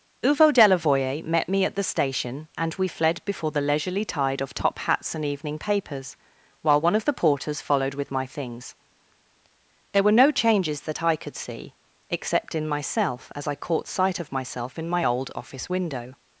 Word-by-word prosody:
Uvo 305 +1 +6
Delavoye 155 - +5
met 165 +1 0
me 195 +1 +2
at 195 - -1
the 200 - 0
station, 140 -3 -2
and 165 0 -1
we 190 +1 0
fled 165 0 0
before 175 -6 -3
the 145 -1 0
leisurely 155 +8 0
tide 135 -8 -1
of 135 - -4
top - - -1
hats - - 0
and 155 - -4
evening 150 +1 -4
papers, 165 -9 -3 0.5
while 150 -1 +5
one 170 +6 +3
of 220 - 0
the 295 - +2
porters 150 - 0
followed 135 -1 0
with 140 0 -5
my 130 -1 -2
things. 125 -3 -9 1.2
There 200 0 +4
were 210 +3 +6
no 280 +3 +8
changes 190 - +2
that 155 +1 -5
I 165 -1 +3
could - - -10
see, - - -8 0.4
except - - -1
in 155 -1 -1
myself 145 -4 -2
as 145 - -6
I 145 -1 -2
caught 165 +1 -2
sight 185 -1 0
of 160 - -8
myself 125 -1 -5
in 160 +1 -4
my 175 0 0
old 125 -2 0
office 130 -2 -8
window. 150 -9 -4
155 Hz, 185 wpm, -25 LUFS, 140-185 Hz, 1.2 s, no